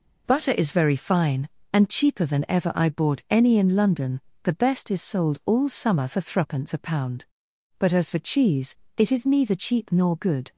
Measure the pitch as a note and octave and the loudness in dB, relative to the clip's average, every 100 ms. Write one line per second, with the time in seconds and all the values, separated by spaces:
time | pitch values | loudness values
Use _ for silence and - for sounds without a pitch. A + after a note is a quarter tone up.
0 | _ _ - C4+ C#4 G3 D3+ F3 D#3 C#3 | _ _ -2 0 0 0 0 2 0 0
1 | - F3+ D#3+ C3 C#3+ - - G#3 G3+ - | 0 0 2 -2 -6 -14 -2 2 2 2
2 | C#4+ - D3+ C#3+ - F3+ E3+ - E3 D3 | 0 0 0 0 0 0 0 0 0 2
3 | D#3 C#3 _ A3 A#3+ A3+ F#3+ F#3+ G#3 E3+ | -2 -2 _ 2 4 4 2 2 2 0
4 | C3 C3 - _ - D#3+ B3+ C4 - F#3 | -2 -6 -10 _ -6 0 0 0 -2 -2
5 | - G3 D#3+ D3 - A#3 C#4 - A#3 E3 | -2 0 0 -2 0 0 0 -2 0 0
6 | C3 G3 - G3 D#3 C3+ - D#3 - D#3 | 0 -4 -4 -4 -2 -4 -6 -8 -4 -4
7 | B2+ B2 - _ _ _ _ _ F#3+ F3+ | -4 -8 -12 _ _ _ _ _ 0 2
8 | E3 E3 - C#4+ B3 C#3 C3 - - - | 0 -4 -2 2 2 2 -4 -10 -12 -2
9 | G#3+ B3+ C4+ C#4 A#3 F#3 - A#3+ - F3 | 0 2 2 0 0 -2 0 -2 0 0
10 | F3+ E3 G3 C#3 B2+ | 2 0 -2 -2 -4